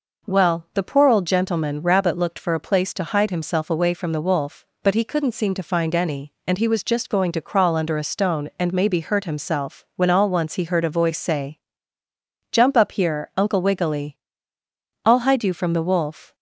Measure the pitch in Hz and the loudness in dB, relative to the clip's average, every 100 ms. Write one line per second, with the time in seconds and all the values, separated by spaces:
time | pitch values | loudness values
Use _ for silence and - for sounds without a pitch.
0 | _ _ - 190 180 165 _ - 185 277 | _ _ -2 2 2 0 _ -6 0 4
1 | 285 220 175 180 185 170 151 147 175 185 | 4 4 2 -2 0 -2 -2 -2 2 2
2 | 185 160 175 - - 165 - 190 185 - | 2 -2 -4 -4 -4 -4 0 -2 0 -6
3 | 165 202 214 170 - 160 - 160 175 175 | -2 0 0 -2 -2 -4 -2 0 0 -2
4 | 165 160 170 180 147 - _ _ 202 202 | -4 -2 0 0 -2 -10 _ _ 0 0
5 | 226 302 277 - 202 185 - 175 165 170 | -2 -2 -2 -2 -2 -2 -4 -2 0 0
6 | 175 139 147 _ - 185 226 220 - 233 | -2 -4 -10 _ -4 -2 0 0 0 -4
7 | - 196 180 165 - 202 180 160 160 151 | 0 0 0 -2 -2 2 2 2 -2 -2
8 | 151 - 190 156 147 - 180 180 202 175 | -4 -2 -2 0 -4 -4 -2 0 0 0
9 | 156 202 185 151 - 151 143 - _ - | -2 -4 -2 -6 -2 -4 -4 -10 _ -2
10 | 180 180 208 180 160 - 165 175 165 165 | 2 2 2 0 -2 -4 -2 0 0 0
11 | 165 160 - 151 139 156 _ _ _ _ | 0 -2 -4 -4 -4 -12 _ _ _ _
12 | _ _ _ _ _ - 262 254 208 - | _ _ _ _ _ 2 4 4 2 0
13 | 170 151 - - 202 190 185 196 165 147 | -2 -2 -6 -2 0 0 0 0 -2 -2
14 | 147 - _ _ _ _ _ _ _ _ | -6 -12 _ _ _ _ _ _ _ _
15 | 220 247 247 269 196 175 170 165 165 185 | 2 4 4 0 0 -2 0 0 0 0
16 | 151 - - _ | 0 -8 -20 _